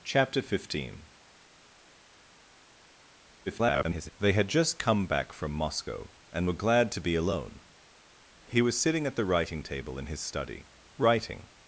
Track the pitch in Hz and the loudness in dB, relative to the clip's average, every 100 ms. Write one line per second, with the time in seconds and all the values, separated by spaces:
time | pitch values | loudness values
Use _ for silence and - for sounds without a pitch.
0 | - 135 131 135 - 95 - 78 64 50 | 2 2 4 0 0 -4 -2 -6 -6 -12
1 | - - - - - - - - - - | -18 -20 -20 -20 -20 -20 -20 -20 -20 -20
2 | - - - - - - - - - - | -20 -20 -20 -20 -20 -20 -20 -20 -20 -20
3 | - - - - 95 - 117 71 82 82 | -20 -20 -20 -12 -10 0 2 2 0 -4
4 | - - 101 101 98 151 160 - - 107 | -8 0 2 4 4 2 2 0 2 2
5 | 90 71 67 - 78 73 78 - - 52 | 2 0 -2 -6 -6 -2 -2 -4 -8 -10
6 | - - - 85 90 82 104 120 113 - | -12 -18 -8 -2 0 0 4 4 4 0
7 | 85 82 87 92 57 - - - - - | 0 2 2 -2 -6 -14 -20 -20 -20 -20
8 | - - - - - 120 120 - 165 160 | -20 -20 -20 -20 0 2 2 2 0 2
9 | 143 123 98 87 82 80 - 69 65 67 | -2 -2 2 2 2 -6 -6 -8 -6 -8
10 | 69 73 - 78 64 50 - - - - | -8 -8 -6 -6 -6 -10 -16 -20 -20 2
11 | 113 117 - - - - | 2 4 -2 -14 -16 -20